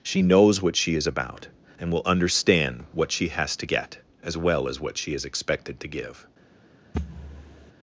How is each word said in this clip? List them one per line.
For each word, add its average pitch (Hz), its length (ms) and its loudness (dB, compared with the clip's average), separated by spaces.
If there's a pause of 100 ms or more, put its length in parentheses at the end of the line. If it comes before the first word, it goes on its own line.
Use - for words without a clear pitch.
She - 180 0
knows 95 400 8
what 87 140 0
she 82 200 0
is 78 100 0
about, 65 420 -6 (320)
and 85 120 -4
will 82 140 0
understand 87 880 2
what 80 200 0
she - 180 -2
has - 280 -4
to - 80 -8
get - 360 -6 (220)
as 82 160 -6
well 82 300 0
as 67 140 -8
what 73 160 -8
she - 160 -6
is 69 100 -6
expected 69 560 -6
to - 80 -14
give. 67 420 -12 (1600)